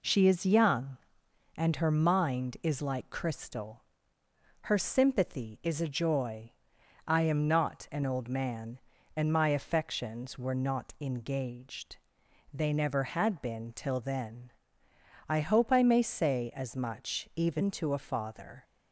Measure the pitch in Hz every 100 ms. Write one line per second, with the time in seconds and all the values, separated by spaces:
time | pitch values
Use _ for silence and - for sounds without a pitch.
0 | - 202 190 185 190 214 220 123 135 131
1 | _ _ _ _ _ - 165 147 160 151
2 | 165 190 156 127 127 - 165 139 147 131
3 | - - 165 - - 117 107 113 _ _
4 | _ _ _ _ _ _ - 208 - -
5 | 269 254 180 131 113 107 170 151 170 135
6 | 170 147 123 110 113 _ _ _ _ -
7 | - 160 160 147 151 160 147 - - 147
8 | 139 127 120 131 131 113 113 123 - _
9 | _ - 151 160 156 147 - 165 - -
10 | 117 113 127 - 127 131 135 131 - -
11 | 139 127 113 139 127 123 127 - - -
12 | _ _ _ _ - 139 151 147 151 139
13 | 131 165 214 175 123 113 113 - 139 127
14 | 120 135 110 117 123 _ _ _ _ _
15 | _ - - 156 151 214 240 254 247 240
16 | 233 - 151 127 120 139 127 131 123 113
17 | - - - - 165 151 202 - 151 143
18 | - 123 110 - - 135 _ _ _